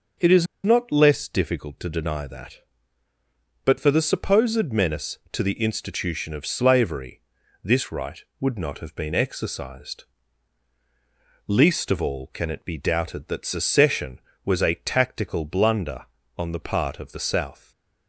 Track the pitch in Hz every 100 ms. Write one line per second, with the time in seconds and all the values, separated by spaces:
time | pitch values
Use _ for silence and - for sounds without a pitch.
0 | _ _ 175 180 170 _ 196 240 240 147
1 | 147 143 - 98 82 80 76 - 87 80
2 | 80 76 69 65 - - _ _ _ _
3 | _ _ _ _ _ _ - 139 147 147
4 | - - - 202 240 226 165 110 87 76
5 | - - _ - 98 - 110 - - -
6 | 90 80 - 76 - - 123 131 98 73
7 | 64 - _ _ _ _ 92 131 - 78
8 | 67 - _ _ 131 117 78 73 78 -
9 | 76 87 127 - - - 67 65 - -
10 | _ _ _ _ _ _ _ _ _ _
11 | _ _ _ _ - 104 170 - - 87
12 | 76 69 65 - 82 78 - 78 87 82
13 | 82 73 - 82 - 87 - - 143 -
14 | 69 62 _ _ - 90 87 85 - 131
15 | 127 - 101 87 78 92 107 110 78 64
16 | - _ _ - 85 80 - 92 73 -
17 | 73 - - 92 69 - _ _ _ _